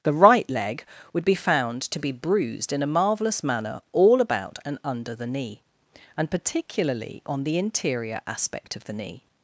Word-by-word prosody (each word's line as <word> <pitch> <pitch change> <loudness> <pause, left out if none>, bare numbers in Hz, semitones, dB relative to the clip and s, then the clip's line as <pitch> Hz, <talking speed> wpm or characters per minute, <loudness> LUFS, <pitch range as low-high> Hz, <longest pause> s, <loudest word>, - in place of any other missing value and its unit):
The 155 - +2
right 205 +8 +8
leg 110 -4 -3 0.3
would 170 -1 -2
be 195 - +5
found 125 -8 +1
to - - -3
be 145 -2 -3
bruised 140 - -1
in 140 0 -1
a - - +1
marvellous 210 +6 +1
manner 115 -5 -3
all 220 +8 +7
about 235 - -3
and 145 -1 -6
under 120 -4 -5
the 120 +1 -8
knee, 125 -4 -6 0.6
and 155 0 -2
particularly 180 - -3
on 140 -2 -4
the 155 +3 -1
interior 125 - -2
aspect - - -4
of - - -15
the 110 - -9
knee. 105 -3 -10
145 Hz, 180 wpm, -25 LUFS, 120-185 Hz, 0.6 s, right